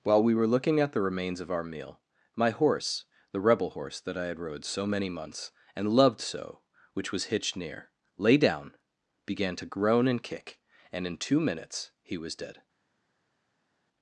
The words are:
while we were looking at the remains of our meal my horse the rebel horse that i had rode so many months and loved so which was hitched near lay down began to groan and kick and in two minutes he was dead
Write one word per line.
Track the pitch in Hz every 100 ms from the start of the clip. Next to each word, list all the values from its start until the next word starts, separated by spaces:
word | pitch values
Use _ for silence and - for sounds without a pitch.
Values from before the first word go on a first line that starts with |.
while | 104 107
we | 117
were | 113 113
looking | 123 160 151
at | 143
the | -
remains | 95 92 90 90
of | 85
our | 87
meal | 82 78 67 - _ _ _
my | - 117
horse | 110 151 80 - - - _ _
the | 98
rebel | 104 110 87
horse | 78 71 -
that | - 90
i |
had | 90 82
rode | 85 73
so | - - 101
many | 101 98
months | 85 78 - - _ _
and | - 104
loved | 117 135 110
so | - - 50 - _ _ _
which | - -
was | 98 -
hitched | 104 - 95
near | 82 67 - _ _ -
lay | 104 143
down | 131 76 71 _ _ _ _ _ -
began | 98 95 90
to | 85
groan | 98 104 120 127
and | 120
kick | - 165 - - _ _ _
and | 90 90
in | 82
two | - 147
minutes | 147 80 98 - - _
he | _ 90
was | 80 -
dead | - - _ _ _ _ _ _ _ _ _ _ _ _ _ _